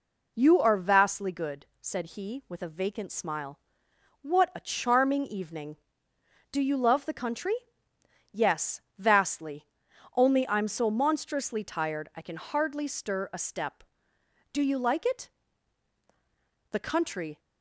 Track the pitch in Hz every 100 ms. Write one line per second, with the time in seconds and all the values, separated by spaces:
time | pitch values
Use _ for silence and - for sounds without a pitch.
0 | _ _ _ - 277 339 233 202 175 196
1 | 196 - 196 175 156 143 - _ - 190
2 | 165 - 196 269 _ 175 170 156 196 208
3 | 190 - 165 151 139 147 _ _ _ _
4 | _ _ 277 359 370 - - - 247 240
5 | 269 277 277 196 165 160 147 151 _ _
6 | _ _ _ _ _ 277 269 277 240 277
7 | - - 240 233 359 480 _ _ _ _
8 | _ _ _ 196 214 160 - - _ -
9 | 202 202 185 - 156 147 _ _ _ _
10 | - - 262 262 254 208 214 - 220 214
11 | 285 311 - 285 - 220 202 - 156 151
12 | 156 - - 165 - 294 311 294 294 -
13 | - 190 196 175 - - 147 _ - _
14 | _ _ _ _ _ 285 277 269 247 320
15 | 480 508 - _ _ _ _ _ _ _
16 | _ _ _ _ _ _ _ 208 - 320
17 | 339 190 160 151 _ _